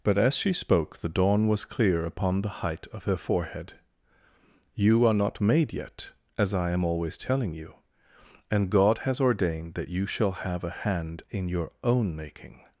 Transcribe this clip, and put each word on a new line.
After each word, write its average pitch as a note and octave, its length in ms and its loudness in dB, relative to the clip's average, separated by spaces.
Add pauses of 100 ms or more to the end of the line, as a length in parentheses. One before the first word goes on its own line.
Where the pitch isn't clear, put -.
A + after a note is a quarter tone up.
But G2 140 2
as A#2 180 2
she G2 180 0
spoke - 440 0
the E2+ 120 -6
dawn G2+ 380 2
was G#2+ 180 0
clear F2 400 0
upon F#2 360 -2
the G2+ 200 -8
height E2 260 -4
of - 160 -14
her F#2+ 140 0
forehead. E2+ 580 -4 (1000)
"You A2+ 320 4
are A2+ 80 4
not G2+ 280 0
made B2 320 2
yet, - 360 -10 (280)
as G2 160 0
I F2 180 0
am F2+ 120 2
always E2+ 340 0
telling B2+ 360 -2
you; D#2+ 220 -12 (760)
and G2+ 220 2
God G2+ 280 6
has C3+ 220 -2
ordained F2+ 540 0
that E2 140 -6
you F#2 180 -2
shall G2 340 -2
have F2+ 220 -4
a E2+ 180 -8
hand E2 480 -4
in F#2 200 -4
your F2 220 -2 (120)
own A#2+ 320 2
making. - 460 -14 (200)